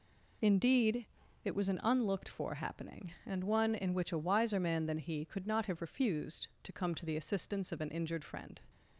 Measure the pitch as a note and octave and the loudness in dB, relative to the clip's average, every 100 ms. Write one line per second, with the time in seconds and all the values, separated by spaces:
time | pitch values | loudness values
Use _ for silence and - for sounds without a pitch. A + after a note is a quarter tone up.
0 | _ - - - G#3 G3 B3 B3+ A3 A#3 | _ -20 -20 2 4 6 6 6 4 0
1 | A3+ - - - G3+ - F#3+ F#3+ A3 B3+ | -6 -20 -20 -6 -4 0 0 2 2 2
2 | G#3+ G3 - - D3 C3+ C3 - - - | 2 0 -4 -6 -4 -2 -4 -6 -12 -10
3 | E3+ - - F#3+ F#3 A3 A3 A3 F3+ F3+ | -10 -10 -6 -4 2 2 2 0 0 0
4 | E3+ D#3+ E3 G#3 A3+ G3+ F3 E3 D#3+ D#3 | 0 -2 2 2 2 2 2 2 0 -2
5 | D3 D3+ D#3 G3 F#3+ A3 G#3+ E3 E3 - | -2 -4 -4 -4 0 0 0 -4 -4 0
6 | B3+ D3+ D3 - - - - - F3+ E3 | 0 2 -2 -6 -8 -12 -14 -4 -2 -2
7 | D#3+ D3+ - G3 - G3+ F#3 D#3 D#3 E3+ | -2 -4 -2 -2 -2 -4 -2 -4 -4 -2
8 | D#3+ E3 - - - - - - - | -2 -2 -4 -10 -10 -16 -20 -20 -20